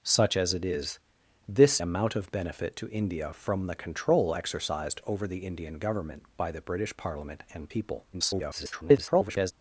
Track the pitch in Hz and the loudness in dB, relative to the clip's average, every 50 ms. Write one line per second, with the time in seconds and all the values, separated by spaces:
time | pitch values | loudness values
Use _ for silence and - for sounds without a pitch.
0 | _ - - - 110 101 - 95 92 85 92 87 90 92 78 73 71 - - - | _ 2 4 6 6 4 4 0 0 0 0 -2 -2 -2 -2 -2 -4 -6 -12 -14
1 | _ _ _ _ _ _ _ _ _ - 101 117 139 139 - - 87 87 87 92 | _ _ _ _ _ _ _ _ _ -4 8 8 8 8 8 0 0 0 0 0
2 | 110 110 - 107 98 - - 101 87 85 - - 87 - - - 113 - 107 107 | 0 2 0 -2 -4 -2 -4 -4 -4 -4 -4 -4 -6 -6 -4 -6 -10 -6 -2 -2
3 | 107 95 87 78 78 73 78 - - - 101 95 95 90 82 - - 90 78 - | -2 -2 -2 -4 -4 -6 -8 -6 -2 -2 -2 0 -2 -4 -6 -6 -8 -8 -8 -2
4 | - - 165 170 104 82 82 87 - - - 80 - - 80 76 76 76 - - | 4 4 6 6 6 2 0 -2 -4 -6 -6 -6 -4 -2 -2 -2 -2 -4 -6 -6
5 | - - 104 98 107 95 92 92 92 92 90 80 82 78 80 78 90 107 110 101 | -4 -4 -2 -2 -2 -4 -4 -6 -6 -6 -6 -6 -8 -8 -8 -4 -2 -2 -2 -2
6 | 82 78 73 73 - - _ - 87 82 80 78 - - 87 92 107 - - - | -4 -6 -10 -12 -18 -20 _ -4 -4 -4 -4 -8 -6 -4 -2 -2 -2 -4 -6 -6
7 | - 87 78 73 73 71 73 - - - - 85 76 - - 113 104 - - 57 | -6 -6 -6 -6 -8 -8 -12 -12 -16 -12 -12 -12 -10 -4 -4 -4 -2 -2 -6 -8
8 | - _ - 90 - - 98 95 76 73 - - - - - - 80 85 143 139 | -8 _ -4 -2 -2 0 0 -2 -2 -4 -6 -8 -8 -10 -10 -10 4 4 4 4
9 | - - - 185 196 98 - 98 95 90 - _ | 6 2 2 2 2 2 2 0 0 0 0 _